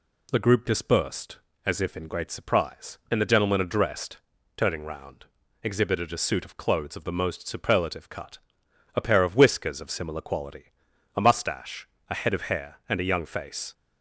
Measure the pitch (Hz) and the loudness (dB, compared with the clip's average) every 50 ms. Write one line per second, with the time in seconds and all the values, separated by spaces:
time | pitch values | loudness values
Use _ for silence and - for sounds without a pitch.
0 | _ _ _ _ _ - - 117 - 120 123 120 - - 110 - - - 131 98 | _ _ _ _ _ -2 -2 2 6 6 6 6 6 -2 -2 -2 2 4 4 4
1 | - - - - - _ - - _ _ _ _ _ 98 90 92 98 90 - 90 | 4 -2 -8 -12 -12 _ -20 -20 _ _ _ _ _ -4 0 0 -2 -2 -2 -8
2 | 80 80 - 85 82 - - - - - 123 107 80 64 62 _ - - - _ | -10 -6 -6 -6 -6 -6 -10 -14 -4 2 2 2 2 0 -8 _ -18 -18 -18 _
3 | _ _ 117 110 104 95 113 107 104 98 101 95 92 87 107 104 95 71 67 - | _ _ 0 0 2 4 4 4 4 4 2 0 0 0 2 0 0 0 0 -10
4 | - - - - _ _ _ _ _ _ _ - 113 98 82 76 76 78 76 71 | -12 -12 -14 -20 _ _ _ _ _ _ _ 0 0 0 0 -2 -8 -10 -10 -10
5 | 67 69 64 _ - _ _ _ _ _ _ _ - 110 95 98 107 85 95 85 | -12 -18 -20 _ -20 _ _ _ _ _ _ _ -8 -6 -2 -2 0 0 0 -2
6 | 87 78 85 80 - - 110 92 - - - - - - 95 82 76 71 - 85 | -2 -6 -4 -6 -2 0 0 -2 -2 -6 -16 -6 0 0 0 0 0 -6 -12 -8
7 | 82 90 87 87 90 90 85 - - - - 90 - - 113 95 85 80 - 87 | -8 -4 -2 0 -2 -2 -2 -6 -12 -12 -12 -6 2 2 2 2 2 -2 -8 -12
8 | - _ - - - - - - _ _ _ _ _ _ _ _ _ _ _ - | -14 _ -12 -12 -12 -14 -18 -20 _ _ _ _ _ _ _ _ _ _ _ -6
9 | - - 110 95 92 87 92 123 139 120 - - - 82 71 71 78 - - - | 0 4 4 4 4 4 8 6 6 6 6 -2 -8 -8 -8 -8 -10 -10 -8 -8
10 | 90 80 78 80 - - 95 78 71 69 - 73 _ _ _ _ _ _ _ _ | -6 -6 -6 -8 -6 -6 -6 -6 -6 -10 -14 -16 _ _ _ _ _ _ _ _
11 | _ _ _ 104 101 117 120 - - - 71 64 - - - - - _ _ _ | _ _ _ 4 4 4 4 4 -2 -6 -8 -8 -12 -14 -14 -14 -16 _ _ _
12 | _ _ 98 - - 120 101 90 - - 98 78 71 69 - _ _ - 120 90 | _ _ -10 -2 -2 -2 -2 -2 -2 -4 -4 -4 -4 -10 -18 _ _ -6 -4 -2
13 | 92 92 90 87 80 - - 92 71 69 - - - - - _ _ _ _ _ | 0 0 0 -2 -2 -4 -8 -8 -8 -8 -12 -12 -12 -12 -16 _ _ _ _ _